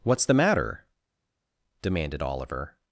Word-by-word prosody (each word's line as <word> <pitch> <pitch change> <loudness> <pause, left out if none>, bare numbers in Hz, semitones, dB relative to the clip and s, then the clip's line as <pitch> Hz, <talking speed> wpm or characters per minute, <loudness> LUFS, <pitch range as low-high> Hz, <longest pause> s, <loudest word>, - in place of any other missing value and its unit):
"What's 125 +1 +3
the 135 - +4
matter?" 140 +2 +3 1.0
demanded 80 -6 -3
Oliver. 65 0 -6
80 Hz, 105 wpm, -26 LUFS, -, 1.0 s, the